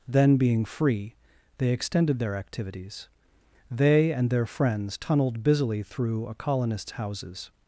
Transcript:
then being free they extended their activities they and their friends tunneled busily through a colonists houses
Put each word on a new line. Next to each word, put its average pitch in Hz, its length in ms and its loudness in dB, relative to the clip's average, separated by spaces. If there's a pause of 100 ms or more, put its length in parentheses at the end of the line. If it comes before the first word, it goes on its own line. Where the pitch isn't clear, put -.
then 139 300 6
being 117 280 4
free 113 500 -2 (420)
they 127 120 0
extended 143 500 0
their 107 160 -2
activities 95 720 -10 (640)
they 147 420 4
and 123 180 0
their 120 160 2
friends 107 520 -2
tunneled 131 480 0
busily 127 380 0
through 113 440 -4
a 113 80 -10
colonists 120 580 -4
houses 101 600 -10 (160)